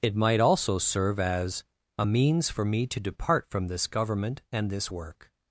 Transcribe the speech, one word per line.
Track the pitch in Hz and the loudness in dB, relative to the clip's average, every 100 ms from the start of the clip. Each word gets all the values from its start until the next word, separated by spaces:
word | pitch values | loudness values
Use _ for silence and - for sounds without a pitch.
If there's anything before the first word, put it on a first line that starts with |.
It | 113 | 0
might | 104 110 113 | 2 4 6
also | 120 180 - 92 | 6 4 2 0
serve | - 101 95 98 | 0 0 0 0
as | 90 90 92 - _ _ _ | 0 0 -2 -6 _ _ _
"a | - | -2
means | 104 113 139 165 160 | 0 4 4 2 0
for | - | -2
me | 104 107 127 | 0 0 -2
to | 117 | -4
depart | 95 - - 160 - | -6 -4 0 0 0
from | 98 90 | -4 -4
this | 90 | -4
government | - 110 110 104 104 139 _ | -4 -2 -2 -2 -2 -6 _
and | 113 104 | -4 -4
this | 98 - | -4 -6
work." | 90 80 - - _ _ | -8 -10 -16 -20 _ _